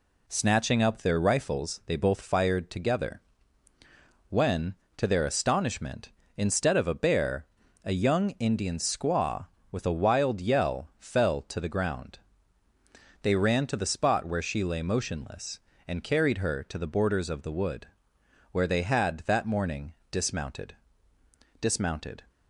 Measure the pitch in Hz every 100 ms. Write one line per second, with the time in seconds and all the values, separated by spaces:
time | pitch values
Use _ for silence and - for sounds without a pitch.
0 | _ _ _ - 107 107 - 117 113 107
1 | 92 85 90 135 - 69 80 - - 80
2 | 98 98 - 92 92 92 82 - 101 120
3 | 65 - _ _ _ _ _ _ - -
4 | _ _ _ 107 147 85 85 - _ -
5 | 104 92 73 - - 160 151 - 71 -
6 | - _ _ - 101 - 151 180 85 78
7 | 165 127 67 67 - _ _ _ - 95
8 | 120 160 196 - 113 107 95 85 - -
9 | 143 170 78 53 - _ _ 92 90 82
10 | 104 127 139 104 90 135 80 65 73 _
11 | - 123 107 71 - - 80 95 90 65
12 | - - _ _ _ _ _ _ _ -
13 | - _ 104 98 107 120 139 104 95 -
14 | 147 113 85 85 - 110 92 82 85 117
15 | - 80 - - - - _ _ - 87
16 | - 151 156 101 95 69 - 85 82 101
17 | 104 98 85 76 78 78 95 64 - _
18 | _ _ _ _ _ 90 90 90 87 127
19 | 95 78 - 110 110 104 92 71 73 -
20 | _ 92 - 90 69 - 50 - _ _
21 | _ _ _ _ _ _ 113 - 90 76
22 | - - - _